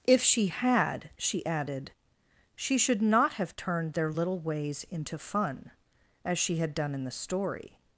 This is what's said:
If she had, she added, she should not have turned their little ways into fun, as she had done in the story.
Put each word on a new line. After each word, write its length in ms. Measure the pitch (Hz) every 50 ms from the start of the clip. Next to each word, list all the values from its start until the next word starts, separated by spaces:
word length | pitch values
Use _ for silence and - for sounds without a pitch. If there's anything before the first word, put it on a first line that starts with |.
| _
If 180 | - 254 254 -
she 240 | - - 233 208
had, 640 | 180 - - 240 254 254 214 156 156 143 139 - - - -
she 260 | - - - 170 -
added, 480 | 160 165 151 143 143 139 135 139 - - _ _ _ _ _ _ _ _ _ _ _ _
she 220 | - - - 269 247
should 240 | - - 247 196
not 320 | 220 214 214 226 269 302 -
have 220 | - 185 - -
turned 380 | - - - 175 165 165 160 147
their 180 | 170 160 156
little 280 | 156 160 170 180 185 180
ways 460 | 156 160 156 151 147 147 143 - - -
into 280 | 190 160 147 - - 151
fun, 520 | - - - 208 208 151 131 - - - - _ _ _ _ _ _ _ _ _ _
as 140 | 180 180 175
she 180 | - - 175
had 180 | 160 165 156 147
done 200 | - 147 147 139
in 100 | 135 131
the 60 | 127
story. 680 | - - - - 185 190 202 175 127 80 - - - _ _ _ _